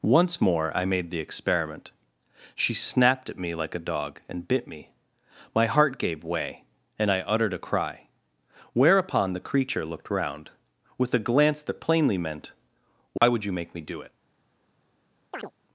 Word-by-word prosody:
Once 175 +1 +4
more 80 -5 +2
I 90 - +1
made 90 -2 -1
the 85 - -3
experiment: 80 - -2 0.6
she - - +1
snapped 130 +1 +3
at - - -9
me 85 -2 -4
like 80 0 -5
a 85 -1 -7
dog, 75 +1 -4
and 85 0 -8
bit 130 +1 0
me. 75 -1 -13 0.6
My 115 +1 +4
heart 145 +2 +3
gave 80 -2 -3
way, - - -4 0.3
and 105 -1 +2
I 95 - +2
uttered 110 +1 0
a 90 - -5
cry; - - -3 0.7
whereupon 155 - +4
the 90 - -8
creature 135 - 0
looked 80 -1 -10
round 75 0 -3 0.5
with 125 0 -1
a 110 - +2
glance 150 +4 +4
that - - -6
plainly 160 -11 +3
meant 80 -3 -6 0.6
"Why 120 - +5
WOULD 120 -3 +1
you 100 - -3
make 85 -2 -6
me 85 - -7
do 75 - -9
it?" - - -15
100 Hz, 165 wpm, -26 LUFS, 85-130 Hz, 0.7 s, Why